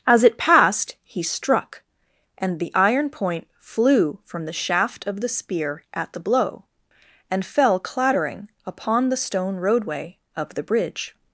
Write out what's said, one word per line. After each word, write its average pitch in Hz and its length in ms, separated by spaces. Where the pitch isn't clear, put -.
As 240 160
it - 140
passed 220 640
he - 200
struck, - 600
and 180 220
the 170 140
iron 240 360
point 175 380
flew 226 680
from 165 200
the 156 80
shaft - 520
of 202 160
the 240 80
spear 156 640
at 165 200
the 175 60
blow, 214 460
and 190 160
fell 226 340
clattering 202 720
upon 233 440
the 254 80
stone 190 400
roadway 180 600
of 151 180
the 147 100
bridge. - 520